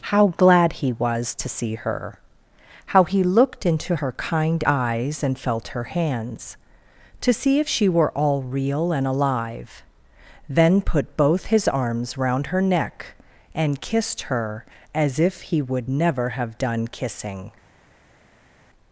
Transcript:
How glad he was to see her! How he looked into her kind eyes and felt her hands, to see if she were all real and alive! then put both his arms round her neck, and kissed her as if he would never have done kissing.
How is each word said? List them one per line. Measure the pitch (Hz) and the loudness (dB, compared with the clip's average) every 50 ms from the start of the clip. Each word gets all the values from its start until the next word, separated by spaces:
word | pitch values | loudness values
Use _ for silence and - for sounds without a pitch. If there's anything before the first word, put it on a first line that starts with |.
| - | -6
How | - 208 208 208 190 170 | 0 4 4 4 4 4
glad | - 185 185 180 175 170 160 - | 6 6 8 8 8 6 4 2
he | - - 131 120 | 0 -2 -2 0
was | 117 123 117 117 117 120 - - | 0 -2 -2 0 -2 -2 -4 -4
to | - - | -4 -4
see | 123 - - 123 110 110 | -4 -4 -4 -4 -4 -6
her! | 107 - 117 107 104 98 101 - _ _ _ _ _ _ _ _ _ _ - - - - | -4 -4 -4 -4 -4 -8 -10 -12 _ _ _ _ _ _ _ _ _ _ -20 -20 -20 -14
How | - - 190 180 | 4 4 4 4
he | - 190 196 180 | 6 2 2 2
looked | 180 185 220 262 - - - - | 4 6 4 4 4 2 -2 0
into | 180 160 156 - - 175 | 0 0 0 0 -2 -2
her | 151 151 131 | -2 -2 -6
kind | - - - - 170 156 156 160 165 160 - | -6 -6 -6 -2 -2 0 0 0 0 0 2
eyes | - 147 135 123 117 117 117 120 143 151 - | 0 0 2 0 -2 -2 -2 -2 -4 -4 -2
and | - 135 131 - | -2 -2 -2 -2
felt | - 131 117 113 - - | -2 -4 -4 -4 -4 -6
her | - 127 120 | -8 -8 -8
hands, | - - 175 170 156 131 117 110 120 117 - - - - - _ _ - _ _ _ _ - - - - - | -4 -4 -2 -2 -2 -2 -4 -6 -8 -10 -10 -12 -14 -14 -16 _ _ -20 _ _ _ _ -20 -20 -20 -16 -2
to | - 247 | 0 0
see | 233 - - 277 269 285 | 0 2 2 2 2 2
if | 302 | 0
she | - - - 208 190 | -2 0 0 2 2
were | 165 170 156 - | 4 4 2 2
all | - - 151 147 143 139 | 2 0 0 0 0 0
real | 131 127 127 139 135 135 139 147 165 180 | -2 -4 -4 -2 -2 -2 0 0 0 0
and | 165 139 135 | 0 0 0
alive! | 135 131 139 143 139 131 120 117 117 117 120 117 - - - - - _ _ _ _ _ - - - - - - - | 0 0 0 0 0 0 -2 -4 -6 -8 -12 -14 -16 -18 -20 -20 -20 _ _ _ _ _ -20 -20 -20 -20 -20 -12 -2
then | 131 165 160 165 185 196 | 2 4 4 6 4 4
put | 190 - - 151 131 - - | 4 4 2 2 0 -2 0
both | - 147 143 165 185 - | 2 2 4 2 0 0
his | - 226 214 - | 0 0 2 2
arms | - - 135 127 117 117 117 120 120 - | 2 0 0 0 0 -2 -2 -4 -6 -4
round | 135 131 127 127 135 143 - | -2 0 0 0 0 -2 -2
her | 185 185 | 0 0
neck, | 190 190 185 165 120 - - - - - - _ - - _ _ _ _ - | 2 2 2 0 0 -2 -6 -14 -18 -18 -18 _ -20 -20 _ _ _ _ -4
and | 156 160 147 143 135 | -2 -2 -2 -2 -4
kissed | - - 214 226 220 - - - | -6 -2 -2 -2 -2 -2 -8 -10
her | - - 131 120 113 107 107 110 - - - - - - - | -6 -4 -4 -2 -2 -4 -8 -10 -12 -16 -20 -20 -20 -6 -2
as | 156 156 143 127 147 | 0 0 0 2 2
if | 165 190 - - | 0 0 0 -4
he | - - 175 151 | -6 -2 -2 -2
would | 139 123 131 127 117 123 | 0 0 -4 -4 -2 -2
never | 131 143 165 170 139 127 120 120 | -2 0 0 0 0 0 -2 -2
have | 113 131 123 113 110 _ | -2 -4 -6 -6 -4 _
done | 131 120 117 117 113 | -2 -2 -2 -2 -4
kissing. | 117 - - 135 117 - - - 104 98 95 95 98 _ _ _ _ _ _ _ _ _ _ _ _ _ _ _ _ _ _ _ _ _ _ _ _ _ _ _ _ | -6 -6 -8 -6 -6 -6 -6 -8 -8 -10 -10 -12 -14 _ _ _ _ _ _ _ _ _ _ _ _ _ _ _ _ _ _ _ _ _ _ _ _ _ _ _ _